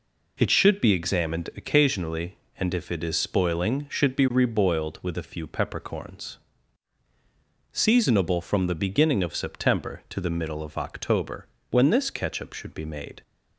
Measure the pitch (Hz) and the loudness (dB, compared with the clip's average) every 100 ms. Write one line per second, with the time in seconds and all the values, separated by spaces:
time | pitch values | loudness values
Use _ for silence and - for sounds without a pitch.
0 | _ _ _ - 110 - 202 202 110 92 | _ _ _ -2 2 4 4 4 2 2
1 | 82 92 82 85 82 - - 147 143 - | 0 0 0 -2 -4 -10 0 2 2 0
2 | 82 80 85 - _ - 92 90 - 85 | -4 -4 -6 -10 _ -2 -2 -2 -4 -4
3 | 82 80 - 98 87 85 92 139 143 - | -2 -2 0 2 2 2 0 -2 -4 0
4 | 139 127 131 123 123 107 95 80 78 - | 0 2 2 4 2 2 2 2 -2 -4
5 | 90 85 - - 78 - 104 87 - 78 | -4 -4 -6 -8 -6 -2 -2 -2 -8 -8
6 | - 98 - - _ _ _ _ _ _ | -10 -12 -14 -16 _ _ _ _ _ _
7 | _ _ _ _ _ _ _ - - 240 | _ _ _ _ _ _ _ -2 4 4
8 | 147 104 90 87 - 98 90 82 98 104 | 4 2 2 -2 0 0 2 0 0 2
9 | 156 113 87 - 87 - 131 101 - - | 2 2 0 -4 -8 -2 0 0 -2 -12
10 | _ - 87 85 80 78 78 76 73 - | _ -4 -2 -2 -2 -4 -6 -6 -8 -8
11 | - 104 80 57 - _ _ 123 139 233 | -2 0 0 -10 -12 _ _ 4 4 2
12 | - - 85 - 78 - 85 80 78 76 | -2 -6 -6 -6 -10 -10 -10 -8 -6 -6
13 | 71 - _ _ _ | -10 -14 _ _ _